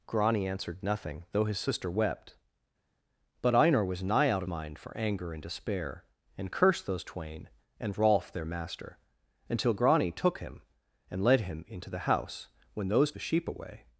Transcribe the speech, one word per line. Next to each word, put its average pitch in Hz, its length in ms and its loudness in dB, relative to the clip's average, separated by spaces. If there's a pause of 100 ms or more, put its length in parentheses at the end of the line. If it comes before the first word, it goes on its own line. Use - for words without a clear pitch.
Grani 107 400 2
answered 92 340 -6
nothing, 87 500 -4
though 107 140 2
his 104 140 -2
sister - 320 -2
wept; 98 440 -2 (1080)
but 120 120 4
Einar 127 300 6
was 92 180 -2
nigh 120 260 2
out 95 140 2
of 95 60 -4
mind 78 300 -6
for - 200 -12
anger 101 360 -2
and 80 80 -6
despair, 87 640 -6 (320)
and 95 140 -6
cursed - 340 2
those 92 200 -4
twain, 80 440 -10 (300)
and 104 180 -4
Rolf 107 360 4
their 80 140 -4
master, 85 520 -8 (500)
until 117 240 0
Grani 120 380 4
took - 280 0
him 65 240 -10 (460)
and 95 140 -4
led 120 200 4
him 82 260 -6
into 95 220 -10
the 95 180 -4
house, - 400 -2 (260)
when 98 140 -2
those 131 260 4
the - 60 -12
sheep - 280 -2
away. - 380 -10 (140)